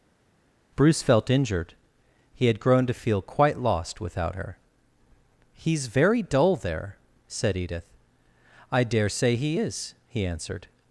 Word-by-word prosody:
Bruce 150 +3 +5
felt 110 +2 +3
injured. 100 -10 0 0.6
He 125 - 0
had 115 -4 +2
grown 130 +1 +4
to 125 - -2
feel 100 -1 -2
quite 145 +9 +2
lost 100 -8 -2
without - - -5
her. - - -10 1.0
'He's 160 -4 -2
very 175 - +3
dull 175 +3 +3
there,' 95 - -7 0.3
said 75 - -2
Edith. 85 -8 -8 0.8
'I 125 -1 +4
dare 110 -3 0
say 120 +2 +1
he 150 - -2
is,' 225 - -4
he 100 -4 -4
answered. 85 -2 -8
120 Hz, 140 wpm, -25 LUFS, 95-140 Hz, 1.0 s, Bruce